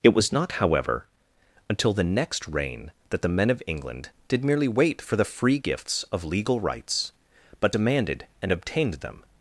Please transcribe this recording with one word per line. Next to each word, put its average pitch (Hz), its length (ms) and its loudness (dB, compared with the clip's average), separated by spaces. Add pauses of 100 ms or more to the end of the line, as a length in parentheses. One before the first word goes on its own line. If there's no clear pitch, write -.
It 120 100 8
was - 180 2
not, 147 220 -2
however, 71 520 0 (640)
until 107 240 2
the 98 100 0
next 98 440 -2
reign 71 440 -6 (180)
that - 120 -2
the 90 80 0
men 92 200 2
of 123 180 0
England 65 420 -8 (180)
did 127 160 0
merely 143 240 2
wait 131 340 2
for - 140 -2
the 104 100 4
free 135 340 0
gifts - 560 -4
of 90 120 -4
legal 107 360 0
rights - 520 -4 (480)
but 101 120 2
demanded 107 540 0 (180)
and 92 100 0
obtained 104 420 -2
them. 58 280 -12 (180)